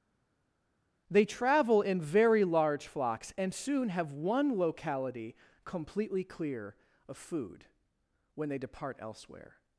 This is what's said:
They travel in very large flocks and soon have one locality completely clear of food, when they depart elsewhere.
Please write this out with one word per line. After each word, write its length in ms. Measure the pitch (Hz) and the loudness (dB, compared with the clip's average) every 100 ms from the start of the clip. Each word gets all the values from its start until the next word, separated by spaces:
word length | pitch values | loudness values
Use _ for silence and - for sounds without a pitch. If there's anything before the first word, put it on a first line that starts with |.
| _ _ _ _ _ _ _ _ _ _ _ | _ _ _ _ _ _ _ _ _ _ _
They 140 | 196 | 4
travel 580 | 214 - 247 302 240 214 | 4 0 2 4 6 4
in 180 | 202 185 | 4 -2
very 440 | 151 190 226 220 | 2 4 6 6
large 420 | 185 165 156 143 | 4 4 2 0
flocks 480 | - 156 123 113 - - | -6 -2 -2 -2 -8 -4
and 160 | 190 | -4
soon 360 | - - 285 240 | -4 -2 0 0
have 240 | 175 160 | -2 -4
one 440 | 143 170 247 294 214 | -4 0 2 2 2
locality 800 | 165 151 160 135 131 120 113 - _ _ | 0 0 -4 -4 -4 -6 -10 -14 _ _
completely 640 | - 185 151 196 220 190 | -8 -8 -4 -4 -2 -4
clear 520 | 185 - 156 123 101 - _ _ - | -6 -6 -4 -4 -8 -14 _ _ -16
of 100 | 135 | -16
food, 500 | - 165 101 - - _ _ _ _ _ _ | -6 -6 -6 -12 -20 _ _ _ _ _ _
when 140 | - 151 | -8 -6
they 100 | 139 | -4
depart 380 | 123 - 139 120 | -8 -8 -10 -8
elsewhere. 580 | 110 107 - - - _ _ | -12 -12 -18 -18 -20 _ _